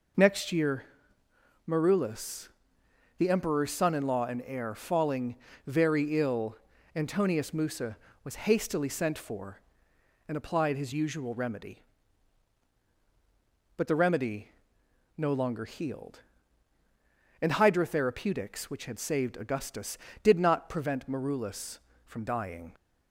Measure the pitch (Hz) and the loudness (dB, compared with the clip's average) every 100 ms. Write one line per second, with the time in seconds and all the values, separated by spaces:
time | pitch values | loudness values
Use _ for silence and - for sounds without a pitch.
0 | _ - 196 196 - 170 151 135 - _ | _ 6 6 6 -2 0 0 -2 -10 _
1 | _ _ _ _ _ _ - 160 165 196 | _ _ _ _ _ _ -2 2 4 4
2 | 113 110 - - - _ _ _ _ _ | 2 -6 -10 -12 -14 _ _ _ _ _
3 | _ _ 180 185 170 147 143 - 180 151 | _ _ 2 4 4 2 0 2 2 2
4 | 139 127 120 123 127 131 113 107 - 170 | 0 0 0 -4 -6 -6 -4 -6 0 2
5 | 156 131 123 120 - - - 139 160 156 | 2 0 -4 -8 -18 -16 -2 4 4 4
6 | 147 156 143 120 110 104 _ _ _ 160 | 2 2 2 0 -2 -6 _ _ _ -4
7 | 151 185 196 160 135 156 156 - 120 107 | -2 0 2 2 -2 -2 -2 -2 -8 -8
8 | - - 143 - 202 220 - 170 139 - | -18 -16 -14 -6 2 2 2 -2 -2 0
9 | 160 151 - 104 98 95 _ _ _ _ | -2 -2 -8 -10 -10 -14 _ _ _ _
10 | _ _ - 151 - 170 156 139 135 147 | _ _ -8 -8 -2 0 2 0 -4 -2
11 | 156 151 123 117 123 107 104 - _ _ | -2 -4 -6 -4 -4 -4 -12 -16 _ _
12 | _ _ _ _ _ _ _ _ _ _ | _ _ _ _ _ _ _ _ _ _
13 | _ _ _ _ _ _ _ - 165 156 | _ _ _ _ _ _ _ -4 0 4
14 | 175 170 123 104 - _ _ _ _ _ | 4 4 0 -4 -12 _ _ _ _ _
15 | _ - 151 135 127 113 113 - 160 - | _ -4 -2 0 0 -4 -8 -6 -8 -8
16 | - - _ _ _ _ _ _ _ _ | -14 -20 _ _ _ _ _ _ _ _
17 | _ _ _ _ 160 147 214 180 160 156 | _ _ _ _ -2 6 6 6 0 0
18 | 127 - 202 156 101 - - 139 - 107 | 0 -2 -4 -4 -6 -10 -10 -10 -10 -10
19 | - 147 127 - 113 135 - - - - | -2 -2 -2 -4 -6 -4 -4 -10 -10 -12
20 | - - 214 175 175 160 - 170 147 135 | -16 2 6 6 6 4 0 -4 -2 -4
21 | 127 135 135 139 104 - - - _ _ | -4 -4 -2 -2 -4 -8 -12 -14 _ _
22 | _ 117 110 120 98 85 82 - _ _ | _ -8 -4 -4 -4 -8 -14 -20 _ _
23 | _ | _